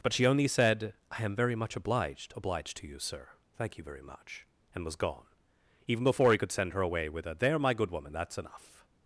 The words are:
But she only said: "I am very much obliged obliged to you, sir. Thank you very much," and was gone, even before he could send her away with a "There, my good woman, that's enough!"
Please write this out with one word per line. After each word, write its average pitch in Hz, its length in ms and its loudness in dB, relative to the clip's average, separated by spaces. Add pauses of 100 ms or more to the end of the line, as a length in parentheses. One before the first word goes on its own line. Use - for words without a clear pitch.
But 123 100 2
she 127 120 4
only 139 220 6
said: 110 480 4 (160)
"I 113 120 -4
am 101 120 -2
very 120 200 2
much 110 200 -4
obliged 98 600 -2
obliged 90 420 -4
to - 100 -12
you, 69 120 -14
sir. 71 300 -10 (240)
Thank - 240 -8
you 82 60 -14
very 69 200 -14
much," - 440 -18 (280)
and 90 100 -6
was 78 120 -6
gone, 78 300 -4 (600)
even 120 180 -2
before 127 280 6
he 107 60 6
could - 140 -2
send 90 220 -2
her 95 80 0
away 85 260 0
with 80 160 -6
a 82 100 -6
"There, 139 240 2
my 131 140 2
good 107 180 0
woman, 76 220 -8
that's 82 240 -6
enough!" - 500 -16 (180)